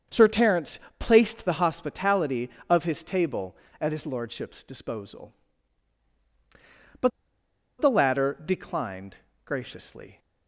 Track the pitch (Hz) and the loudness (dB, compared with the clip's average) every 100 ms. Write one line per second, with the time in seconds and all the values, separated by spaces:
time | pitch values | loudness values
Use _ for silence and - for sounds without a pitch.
0 | _ - 214 214 233 180 147 - - _ | _ 6 6 6 4 2 -2 -14 -18 _
1 | - 226 220 - - 156 175 - 151 - | 6 6 6 -2 -4 0 -2 -2 -12 -4
2 | 196 202 147 127 123 - - 175 170 151 | 0 0 0 -2 -4 -10 2 2 2 -6
3 | - 190 165 117 92 - _ _ 156 151 | -4 -2 -2 -2 -6 -12 _ _ -4 -4
4 | - 127 113 - 110 - - 131 - 113 | -6 -6 -8 -8 -10 -12 -16 -12 -8 -8
5 | 101 - - _ _ _ _ _ _ _ | -10 -16 -20 _ _ _ _ _ _ _
6 | _ _ _ _ _ - - - - - | _ _ _ _ _ -20 -20 -20 -20 -2
7 | 254 _ _ _ _ _ _ - 285 220 | -2 _ _ _ _ _ _ 0 2 4
8 | 135 131 139 143 160 190 - 165 110 95 | 2 2 0 -2 -4 -4 -4 -6 -6 -8
9 | 98 - _ _ - 135 117 - - - | -14 -18 _ _ -8 -6 -6 -16 -18 -18
10 | 101 - _ _ | -20 -20 _ _